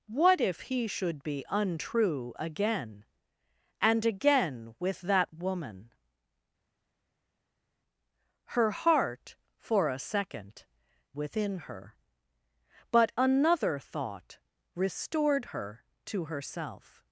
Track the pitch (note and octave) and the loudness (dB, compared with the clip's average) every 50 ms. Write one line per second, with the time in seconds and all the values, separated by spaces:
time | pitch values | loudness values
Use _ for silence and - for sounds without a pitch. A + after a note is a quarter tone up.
0 | _ - G#3+ C4 E4 F#4 F#4 D#4+ C4 G3 E3+ - - - B3+ B3+ A#3 G#3+ - - | _ -6 -2 4 4 4 4 4 2 -2 -2 -4 -6 -4 -2 -2 -2 -2 -4 -2
1 | F#3+ F3 D#3+ C#3+ _ D#3 C#3+ C#3+ - - - G#3 G#3 F#3+ E3+ D#3 - - - A#3 | -2 -2 -4 -4 _ -4 -4 -4 -4 -2 -2 0 0 0 -2 -4 -6 -2 0 2
2 | A3+ F#3 D3+ C3+ A#2+ B2 - - D3+ E3+ D3+ - G3+ A3 A3+ F3 B2 A2 G#2 G2+ | 2 2 0 -2 -4 -6 -6 -6 -6 -6 -2 -2 -2 -2 -2 -4 -6 -8 -12 -16
3 | - _ _ _ _ _ _ _ _ _ _ _ _ _ _ _ - A3 A3+ A3+ | -20 _ _ _ _ _ _ _ _ _ _ _ _ _ _ _ 4 4 4 4
4 | G#3 A3+ G3+ F#3+ - C#4+ C#4+ C4 G3 D#3 C3 A#2 A2+ A2+ A2+ _ F3 F#3 F#3+ - | 2 0 0 4 4 4 6 6 2 0 -2 -6 -10 -12 -8 _ -2 -2 -2 -2
5 | E3+ F3 G3 F#3+ F3+ _ D#3+ D#3+ F3 F#3+ F#3+ F3+ D#3 A#2 G2 F#2 A2+ A#2+ _ _ | 0 2 4 4 2 _ -2 -4 -4 -2 -2 -2 -4 -6 -8 -12 -16 -18 _ _
6 | _ _ _ _ _ _ _ _ _ _ _ _ _ _ _ _ _ _ _ _ | _ _ _ _ _ _ _ _ _ _ _ _ _ _ _ _ _ _ _ _
7 | _ _ _ _ _ _ _ _ _ _ _ _ _ _ _ _ _ _ _ _ | _ _ _ _ _ _ _ _ _ _ _ _ _ _ _ _ _ _ _ _
8 | _ _ _ _ _ _ _ _ _ - - B3 A3+ G#3+ G3 - - E4+ D#4+ C#4 | _ _ _ _ _ _ _ _ _ -4 0 2 2 2 0 0 2 4 4 4
9 | F#3 B2+ B2 - _ - - _ _ _ _ _ - - A#3 G3+ E3+ C#3+ B2+ C3+ | 2 -2 -4 -10 _ -20 -20 _ _ _ _ _ -4 0 2 2 2 2 -2 -4
10 | - - - G3+ G3 _ - A2+ F#2+ G2+ - - - _ _ _ _ _ _ _ | -6 -4 -4 -4 -4 _ -8 -12 -12 -12 -18 -20 -20 _ _ _ _ _ _ _
11 | _ _ - C#3+ D3 D3 - A3 G#3 G3+ G3 E3+ - - A#2 F#2+ G2 G#2+ _ _ | _ _ -6 -6 -6 -2 -2 -2 -2 -2 -2 -6 -8 -10 -12 -12 -12 -16 _ _
12 | _ _ _ _ _ _ _ _ _ _ _ _ _ _ _ - _ _ - A#3 | _ _ _ _ _ _ _ _ _ _ _ _ _ _ _ -20 _ _ 6 6
13 | A3+ - _ - C4 C4 C4 C4+ C#4+ D#4+ F4 - - F3+ D3 C#3 - _ - D#3 | 6 6 _ 2 2 4 4 4 4 4 4 4 2 0 0 -2 -6 _ -4 -4
14 | C3+ A2 G2+ F#2+ _ _ - _ _ _ _ _ _ _ _ E3+ F#3 F#3+ - - | -4 -4 -6 -8 _ _ -20 _ _ _ _ _ _ _ _ -2 -2 -2 -2 -6
15 | - - - D#4 D4+ D4 C#4+ C#4 A#3+ - - B2+ G#2 G2+ A2 - _ _ _ _ | -8 -4 0 2 2 2 2 0 -2 -4 -8 -6 -6 -8 -10 -14 _ _ _ _
16 | _ - - G3 E3 C3 - C#3+ C#3 - - F3 D#3 C3 G2+ - _ - _ _ | _ -6 -4 -4 -4 -4 -6 -6 -8 -6 -6 -6 -6 -6 -8 -12 _ -20 _ _
17 | _ _ | _ _